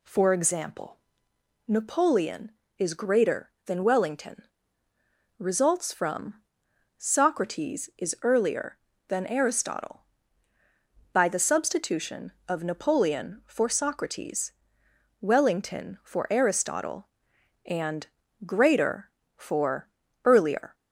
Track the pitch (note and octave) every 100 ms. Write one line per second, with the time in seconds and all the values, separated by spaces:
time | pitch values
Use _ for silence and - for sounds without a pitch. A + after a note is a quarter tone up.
0 | _ - F#3+ F#3 E3+ E3+ - - G1+ -
1 | _ _ _ _ _ _ - G#3+ A3 -
2 | F4 A#3 D#3+ F#2 - _ _ _ F3+ D#3+
3 | G3+ G#3+ G3 - - _ - F3+ G3+ B3+
4 | E3 D3+ - - _ _ _ _ _ _
5 | _ _ _ _ F3+ F3+ C#4 F4+ - -
6 | D#3+ - - - _ _ _ _ _ _
7 | - - D4 D4 - - D3 - - _
8 | F3 - A#3 B3+ F#3 - - _ _ _
9 | _ F#3 F#3 B3+ B3+ - - - - -
10 | _ _ _ _ _ _ _ _ _ _
11 | _ F#3 F3 F3+ - D#4 D#4+ E4+ - D#3+
12 | - B2 - _ - F3 F3 F3 - D#4
13 | E3+ C#3+ - G#3 _ - A3+ - C#4+ C#4+
14 | - - - - - _ _ _ _ _
15 | _ _ G3 B3 C#4 F3+ - - - F#3+
16 | - F3 - A3+ A#3+ F#3 - F2+ - -
17 | - _ _ _ _ _ - E3+ D#3+ D#3
18 | - _ _ _ F#3 F#3+ C#4 C#4 D3 -
19 | - _ _ _ - D3+ C#3+ C3+ - _
20 | _ _ B3 A#3+ D#3 - - _ _